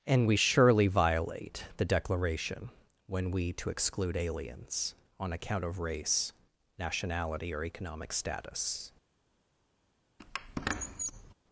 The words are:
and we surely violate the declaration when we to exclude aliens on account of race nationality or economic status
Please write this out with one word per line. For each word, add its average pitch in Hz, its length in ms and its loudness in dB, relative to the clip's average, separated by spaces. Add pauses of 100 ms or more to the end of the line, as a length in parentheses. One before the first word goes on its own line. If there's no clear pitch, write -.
and 127 200 6
we 110 80 8
surely 113 520 8
violate 85 760 2 (120)
the 101 80 2
declaration 90 840 0 (360)
when 92 260 -2
we 90 220 0
to - 160 -4
exclude 87 480 -2
aliens 78 800 -4 (240)
on 92 120 -4
account 87 320 -4
of 87 160 -4
race 80 540 -2 (460)
nationality 85 760 -4
or 76 100 -4
economic 82 480 -8
status - 800 -6 (2500)